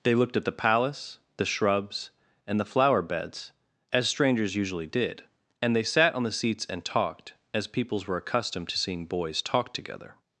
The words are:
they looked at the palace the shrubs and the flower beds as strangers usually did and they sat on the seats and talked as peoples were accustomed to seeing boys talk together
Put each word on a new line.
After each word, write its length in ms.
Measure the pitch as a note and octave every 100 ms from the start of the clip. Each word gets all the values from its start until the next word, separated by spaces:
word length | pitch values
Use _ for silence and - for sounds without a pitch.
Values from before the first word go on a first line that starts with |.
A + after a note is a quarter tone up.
they 120 | B2
looked 220 | A#2 A#2+ A2
at 80 |
the 60 | -
palace 680 | - A2+ A2+ C3 D3 - - _ -
the 80 |
shrubs 640 | G2+ - G#2 G2+ G2+ - - _ _ _ -
and 120 | G#2
the 60 |
flower 360 | G2+ C3 C#3 A2+
beds 500 | E2 E2+ F2 - - _ _ _ _
as 160 | B2+ A#2+
strangers 460 | - C#3 A#2+ G#2
usually 320 | G2+ F#2+ F2+ D#2+
did 360 | B2 G#2 - - _ _ _
and 140 | A#2+
they 80 | A2+
sat 320 | G#2+ D#3+ D#3+
on 80 | C3
the 80 | A#2
seats 340 | - A#2 G#2+
and 180 | - F2+
talked 500 | - A#2 F2+ - - _ _
as 140 | A2 G2+
peoples 400 | - A#2+ G#2 F2+
were 100 | F2
accustomed 520 | - A#2+ - - E2+
to 80 | -
seeing 280 | - F2
boys 360 | E2+ F2+ E2 D#2
talk 320 | - B2+ A#2+
together 420 | - - - - - _ _